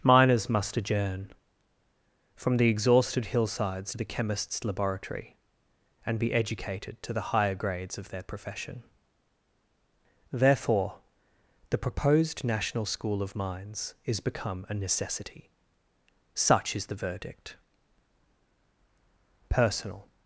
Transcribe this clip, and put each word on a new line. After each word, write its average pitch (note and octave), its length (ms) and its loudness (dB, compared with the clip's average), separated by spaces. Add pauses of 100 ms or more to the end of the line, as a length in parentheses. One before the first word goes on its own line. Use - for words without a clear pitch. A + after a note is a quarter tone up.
Miners B2+ 460 8
must G#2+ 280 0
adjourn G2 540 -2 (1040)
from B2+ 220 0
the A#2+ 120 6
exhausted A#2+ 560 4
hillsides G2+ 720 -2
the A2+ 80 -4
chemist's - 600 -4
laboratory F#2+ 720 -4 (680)
and A2+ 120 -2
be A2+ 140 0
educated G#2+ 720 -4
to - 100 -8
the - 220 -4
higher G#2 200 2
grades F#2 440 -4
of G2 100 -10
their F#2 140 -10
profession. - 600 -10 (1500)
Therefore, B2 680 2 (680)
the - 80 0
proposed D3+ 680 2
National A2 440 -2
School G2+ 360 -2
of G2 140 -6
Mines G2 580 -6 (120)
is G#2+ 140 -2
become F#2 500 -4
a G#2 40 -4
necessity. - 760 -6 (840)
Such - 400 2
is G#2 120 -4
the - 80 -8
verdict. F2+ 640 -10 (1900)
PERSONAL. G2+ 580 0 (180)